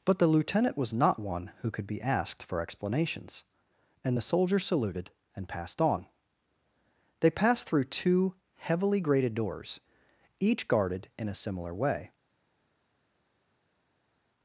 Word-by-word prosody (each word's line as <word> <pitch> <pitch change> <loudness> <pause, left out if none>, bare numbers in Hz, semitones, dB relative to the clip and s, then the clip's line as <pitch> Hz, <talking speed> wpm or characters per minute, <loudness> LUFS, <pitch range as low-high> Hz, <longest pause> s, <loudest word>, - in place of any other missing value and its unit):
But 190 0 +3
the 170 - +7
lieutenant 160 +9 +3
was 125 -5 -1
not 110 -1 +4
one 90 -4 -6
who 115 - -2
could 105 -1 -7
be 105 0 -6
asked - - -1
for - - -3
explanations, 150 +11 -3 0.6
and 125 -2 +1
the 120 - +1
soldier 185 - +3
saluted 110 - -2 0.2
and 95 -2 -10
passed 85 -2 -5
on. - - +2 1.1
They 165 - +7
passed 235 +8 +3
through 145 -5 +2
two 180 +7 +2 0.2
heavily 200 +4 +1
grated 135 -7 +2
doors, 110 -3 -4 0.6
each 215 +5 +2
guarded 95 -1 +1
in 110 -3 -4
a 100 - -6
similar 90 -5 -5
way. - - -2
130 Hz, 135 wpm, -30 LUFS, -, 1.1 s, the